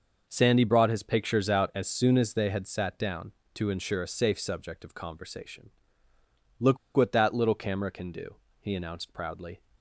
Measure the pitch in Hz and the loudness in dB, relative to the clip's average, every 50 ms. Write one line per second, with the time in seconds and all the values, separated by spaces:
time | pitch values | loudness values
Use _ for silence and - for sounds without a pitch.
0 | _ _ _ _ _ _ - - 123 123 123 123 120 101 117 117 113 110 113 104 | _ _ _ _ _ _ 0 4 4 6 6 6 6 6 6 6 6 4 2 -2
1 | - - 120 113 - - - 110 95 101 101 98 98 - _ 98 92 - - - | -2 -2 -2 -2 0 0 0 0 2 2 2 2 2 0 _ -6 -8 -6 -2 2
2 | 123 127 127 127 120 101 - 110 104 101 95 104 95 - - - 101 90 _ _ | 4 4 4 4 2 0 0 -2 0 0 -2 -4 -6 -6 -6 -4 -4 -4 _ _
3 | 110 101 90 85 98 107 _ _ _ _ _ - 110 101 98 92 - - 104 92 | -4 -4 -4 -6 -10 -14 _ _ _ _ _ -2 -2 -2 -2 -2 -2 -4 -4 -4
4 | 87 - - - 123 110 98 - - - 92 82 - 85 82 _ - 78 _ - | -4 -6 -2 0 0 0 0 -2 -4 -8 -8 -8 -8 -12 -12 _ -16 -18 _ -12
5 | - 82 80 80 90 - - 92 - - - - - 110 _ _ _ _ _ _ | -12 -10 -10 -12 -16 -14 -14 -14 -14 -14 -18 -20 -20 -20 _ _ _ _ _ _
6 | _ _ _ _ _ _ _ _ _ _ _ _ 117 131 135 - _ _ _ 139 | _ _ _ _ _ _ _ _ _ _ _ _ 2 2 2 2 _ _ _ 2
7 | 123 107 - 117 107 107 101 120 117 113 104 - - 104 95 98 101 95 - - | 2 4 4 2 2 2 2 0 2 0 0 0 -2 -4 -4 -2 -4 -6 -6 -8
8 | 92 90 85 87 82 82 - _ _ _ _ _ _ 104 101 90 87 82 85 85 | -12 -10 -10 -10 -12 -12 -14 _ _ _ _ _ _ -6 -4 -4 -4 -8 -10 -10
9 | - _ _ - 85 82 80 87 87 85 90 - _ _ _ _ | -12 _ _ -8 -8 -8 -8 -10 -12 -14 -14 -16 _ _ _ _